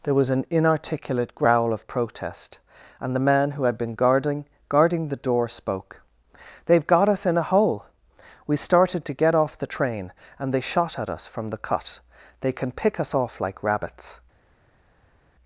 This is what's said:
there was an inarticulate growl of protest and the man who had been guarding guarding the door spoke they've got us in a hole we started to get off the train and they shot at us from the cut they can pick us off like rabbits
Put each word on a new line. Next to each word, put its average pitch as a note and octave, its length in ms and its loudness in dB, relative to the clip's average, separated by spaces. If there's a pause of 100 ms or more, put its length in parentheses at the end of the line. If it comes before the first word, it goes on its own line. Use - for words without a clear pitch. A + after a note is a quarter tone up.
there C#3+ 120 0
was C3+ 160 2
an C3 180 0
inarticulate D#3 840 0
growl A#2 360 4
of G#2+ 140 -4
protest - 720 -6 (420)
and B2+ 160 -4
the C3 120 2
man C#3 240 2
who C#3+ 140 -4
had A#2 120 0
been A#2 160 -4
guarding C3+ 540 0 (240)
guarding E3 400 2
the C3+ 120 -6
door A#2+ 280 0
spoke - 520 -6 (680)
they've E3+ 200 4
got F3+ 220 4
us G3 160 0
in E3+ 120 2
a D#3+ 60 0
hole F#3 420 2 (640)
we D3 80 2
started F3+ 480 4
to - 180 -4
get D#3+ 140 4
off D#3 220 0
the C#3 100 -6
train A2 460 -4 (240)
and C3+ 160 -4
they C3 80 0
shot - 360 -2
at G#2 120 -6
us - 180 -6
from A2 220 -8
the A2 80 -6
cut - 420 -4 (400)
they C3 140 -2
can B2+ 180 -6
pick - 260 -2
us D#3+ 160 -2
off B2+ 280 -2
like G2 200 -6
rabbits - 600 -6 (1200)